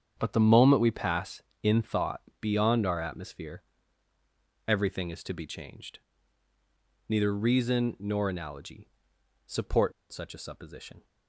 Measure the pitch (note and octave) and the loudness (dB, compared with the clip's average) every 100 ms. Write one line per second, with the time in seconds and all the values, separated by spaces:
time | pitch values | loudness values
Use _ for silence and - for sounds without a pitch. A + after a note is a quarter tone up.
0 | _ _ A2 A2+ A2 A2+ C3+ B2+ A#2 - | _ _ -2 4 8 8 8 6 4 0
1 | F#2+ E2+ F#2+ - _ _ G#2+ A2 - G2 | -2 -2 -4 -16 _ _ 2 2 0 -4
2 | E2 - - _ G#2+ G#2 A2 A#2 G2 F2 | -4 -6 -14 _ -2 2 2 2 0 -2
3 | D#2+ C2 F#2 - D#2 F2 _ _ _ _ | -6 -8 -14 -12 -12 -12 _ _ _ _
4 | _ _ _ _ _ _ - G#2 G2 - | _ _ _ _ _ _ -4 0 0 -2
5 | F2 D#2 - F2+ D#2+ - C#2 - - - | -6 -8 -8 -8 -8 -10 -12 -14 -16 -18
6 | _ _ _ _ _ _ _ _ _ _ | _ _ _ _ _ _ _ _ _ _
7 | - G#2+ G#2 G2+ A2+ B2+ A#2+ B2 A#2+ - | -2 0 0 0 2 2 2 0 -2 -4
8 | G2+ G#2 G2+ F2+ D#2 C#2+ - G#2+ - _ | -4 0 -2 -2 -8 -10 -14 -18 -20 _
9 | _ _ _ _ _ - - A#2+ G2+ - | _ _ _ _ _ -8 0 2 2 -2
10 | _ - E2 - - D2 D#2 D2 - - | _ -12 -12 -12 -14 -14 -14 -14 -16 -20
11 | _ _ | _ _